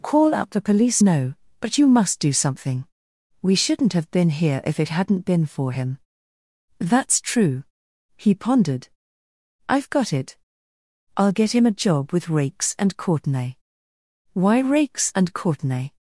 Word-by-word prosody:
'Call 310 +1 +3
up - - -2
the 205 - -3
police.' 215 +3 +3
'No, 150 -10 +3 0.3
but 235 -1 -3
you 290 0 +6
must 240 -8 +4
do 150 -3 +1
something. 135 -1 -1 0.6
We 190 0 +3
shouldn't 270 - +2
have 170 -2 -2
been 175 -2 +2
here 150 -3 -1
if 155 0 -3
it 155 - 0
hadn't 185 +2 -1
been 175 -4 +1
for 140 -3 -5
him.' 130 +1 -6 0.8
'That's 240 +6 +3
true!' 155 - 0 0.5
He 210 -2 +2
pondered. 190 - 0 0.8
'I've 270 +2 0
got 265 - -1
it; 130 -2 -5 0.8
I'll 200 +1 +3
get 215 +3 +1
him 240 0 +5
a 235 - +4
job 165 -9 -1
with 175 -1 -1
Raikes 150 -4 -1
and 195 -3 0
Courtenay.' 135 -8 -3 0.8
'Why 200 +6 +3
Raikes 285 +1 +1
and 185 -2 +1
Courtenay?' 135 -5 -4
180 Hz, 150 wpm, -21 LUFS, 145-220 Hz, 0.8 s, you